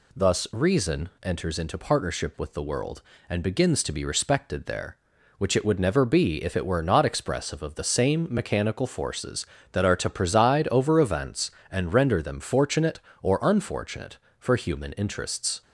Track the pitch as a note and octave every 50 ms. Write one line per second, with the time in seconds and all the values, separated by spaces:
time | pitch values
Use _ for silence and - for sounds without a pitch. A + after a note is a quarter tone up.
0 | _ _ _ - F#2+ F#2+ F2+ - - - - A2 C#3+ F3+ G3 D3+ G2 E2 D2 D2
1 | E2 F2+ _ _ - F#2 F2+ - - E2+ D#2 - E2 D#2 - E2+ - - D3 C#3+
2 | F#2 E2+ - - - D2+ _ - D#2 - - D2+ D2 D2 D2 C2 G1+ - - -
3 | _ _ - - _ - F2+ F2 E2 F#2+ F#2 - F3 F3+ D3 - - - D2 D2
4 | C#2+ C#2+ D2 - - - C#3 C#3 - _ F2 C#2+ C#2 - A1+ G1+ - - - _
5 | _ _ _ _ _ _ _ _ G2+ G2 - A2+ - G#2+ G2+ F2 F#2 F#2 G2+ C#3
6 | C3 A#2 D3+ F3 F3 F#2+ D#2 C#2+ - F2 - F2 C2+ F#2 F#2 E2+ D#2+ E2+ G#2+ C#3+
7 | D3 A#2+ - - - - C#2 B1 - - - D2 D#2 D2 - - - - - -
8 | A#2+ C#3 D3+ E3 E3 - A#2+ A2 G#2 - A#2 G#2 G#2 A2 G#2+ - E2+ - - -
9 | C#2+ B1+ - - - - - - - _ - - - _ - F#2 F#2 F#2 F2+ -
10 | - F2+ - - G2 E2+ F#2+ A2 A2+ B2 C#3 D3 D#3 - A#2 C3 C3 D3 D#3 D#3+
11 | D3 G#2 E2+ C#2+ C2 - G#1 - - - _ - - - - F#2+ F2+ E2 F2+ B2
12 | C#3 C3+ G#2+ E2+ D2 C#2+ C#2+ C#2+ - - - C3 C#3+ - - D#3 D#3+ D#3+ - -
13 | _ - - _ - F2 F#2+ - - E3 G#3 G#3 - - D2 A#1+ A#1 - - -
14 | G1+ - - _ _ _ _ _ - - B2 A2 - - D2+ D2 C#2+ C#2+ - -
15 | G#2 G2+ - - - - - - - - - - _ _